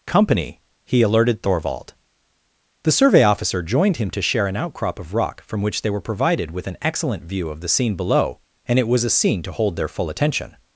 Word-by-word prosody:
"Company!" - - +1 0.2
he 125 - +3
alerted 115 +1 +3
Thorvald. 90 -5 -3 0.9
The 155 - +3
Survey 275 - +7
officer 100 -3 +1
joined 180 - +1
him 110 -5 -3
to 100 - -5
share 100 +3 +1
an 95 +1 -4
outcrop - - -4
of 90 +1 -12
rock 115 0 -2
from 105 - -5
which 105 +1 -2
they 110 - 0
were 105 0 -3
provided 80 - -1
with 90 +2 -7
an 90 -4 -7
excellent - - -2
view 90 -1 -5
of 75 +1 -10
the 85 - -8
scene 110 +5 +2
below, - - 0 0.3
and 120 +1 +2
it 125 - +1
was 120 0 +2
a 120 - -1
scene 95 -4 +3
to - - -7
hold 105 -6 -2
their - - -2
full - - -5
attention. 150 -1 -2
105 Hz, 210 wpm, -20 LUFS, 90-120 Hz, 0.9 s, Survey